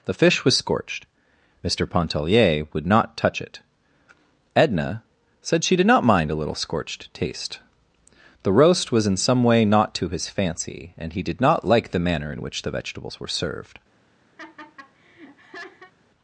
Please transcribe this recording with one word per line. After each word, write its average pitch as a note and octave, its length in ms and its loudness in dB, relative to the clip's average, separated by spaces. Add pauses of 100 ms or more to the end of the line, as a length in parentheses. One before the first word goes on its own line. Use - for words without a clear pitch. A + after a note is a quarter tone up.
The A#2 80 -4
fish - 300 4
was - 140 4
scorched. - 480 -4 (580)
Mister F2 220 -2
Pontellier E2 880 2
would D#2+ 140 -4
not G#2 300 2
touch - 220 0
it. - 200 -14 (960)
Edna G#2+ 480 2 (380)
said E3 220 0
she - 120 2
did F3+ 120 2
not B3 160 4
mind E2+ 280 4
a D#2 40 0
little D2+ 200 -4
scorched - 580 -8
taste. - 460 -8 (840)
The G2+ 80 0
roast D#3 400 4
was A2 140 2
in F#2+ 120 0
some B2+ 260 2
way A#2 220 4
not G#2+ 300 2
to F2+ 140 -4
his F2 180 -6
fancy, - 680 -6
and D#2+ 160 -10
he F2+ 100 -4
did E2+ 180 -6
not C3+ 260 2
like A2 240 2
the F#2+ 80 -2
manner D#2+ 320 -2
in C#2+ 100 -10
which - 220 -10
the - 80 -6
vegetables - 480 -10
were C2 80 -12
served. - 520 -8 (2500)